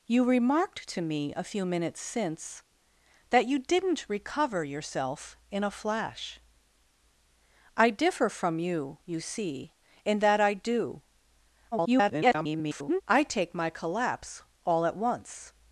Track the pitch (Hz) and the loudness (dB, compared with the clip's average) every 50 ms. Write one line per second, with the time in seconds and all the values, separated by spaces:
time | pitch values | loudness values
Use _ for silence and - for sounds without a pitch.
0 | _ - 226 247 254 240 254 247 233 247 285 320 370 - _ - - - - 190 | _ 2 2 4 4 4 4 4 4 4 2 2 0 0 _ -16 -14 -8 -6 -6
1 | 170 160 156 147 147 143 - - 180 - - 208 190 180 180 170 170 151 - - | -4 -2 -2 -2 -4 -4 -6 -6 -8 -6 -4 -4 -2 -2 -2 -2 -2 -4 -6 -8
2 | - - - 240 214 165 156 - - - - - _ _ _ _ _ _ _ _ | -12 -6 -4 -2 -2 -2 -4 -8 -12 -16 -16 -18 _ _ _ _ _ _ _ _
3 | _ _ _ _ _ _ - 247 240 240 285 285 262 - 339 370 370 381 320 - | _ _ _ _ _ _ 4 4 4 4 -2 -2 0 2 2 2 4 2 0 0
4 | - - 208 202 - - - 285 302 269 214 180 156 139 139 151 147 - - 160 | -2 -6 -6 -6 -6 -6 -2 -2 -2 0 0 -2 -2 -2 -6 -8 -8 -6 -4 -4
5 | 131 131 139 - - - - _ _ _ 202 196 208 202 - - - 214 214 226 | -2 -2 -4 -8 -12 -20 -20 _ _ _ -4 -4 -4 -4 -4 -4 -4 -4 -2 -2
6 | 196 - 113 - - - - - _ _ _ _ _ _ _ _ _ _ _ _ | -4 -6 -8 -10 -14 -14 -14 -18 _ _ _ _ _ _ _ _ _ _ _ _
7 | _ _ _ _ _ _ _ _ _ _ _ _ _ _ _ - 226 240 202 - | _ _ _ _ _ _ _ _ _ _ _ _ _ _ _ 4 4 4 6 4
8 | 302 359 - - 247 202 - - - 175 160 160 170 180 175 160 139 135 - _ | 2 2 2 2 0 0 0 0 -2 0 0 0 -2 0 -2 -2 -2 -4 -8 _
9 | _ - 170 160 160 - - - 214 170 139 131 - - _ _ _ _ _ _ | _ -6 -6 -6 -6 -6 -6 -6 -4 -4 -6 -8 -10 -14 _ _ _ _ _ _
10 | _ 208 214 208 214 208 208 208 208 202 208 196 - 226 240 233 180 123 - - | _ 0 2 4 6 6 6 6 4 2 2 0 -2 -2 0 0 0 -2 -6 -12
11 | _ _ _ _ _ _ _ _ _ _ _ _ _ _ 233 220 170 196 247 262 | _ _ _ _ _ _ _ _ _ _ _ _ _ _ -2 0 2 4 4 4
12 | 202 208 208 151 156 151 143 151 156 151 156 160 156 151 147 - 143 143 330 381 | 4 4 2 4 4 4 4 4 0 -2 -2 -2 -4 -4 -6 -6 -4 -4 -4 -4
13 | _ - 202 269 302 - - 220 175 - - 175 165 165 - - - 165 175 220 | _ 4 4 4 4 2 -2 -4 -4 -2 -2 -4 -4 -4 -4 -4 -6 -4 -2 -2
14 | 247 226 120 - - - - - - _ _ _ _ 180 165 165 170 165 - 180 | -2 -2 -4 -4 -8 -16 -18 -18 -20 _ _ _ _ 0 2 2 2 0 0 0
15 | 220 247 220 - - - - - - - _ _ _ _ | -2 -2 -2 -4 -8 -16 -18 -18 -18 -20 _ _ _ _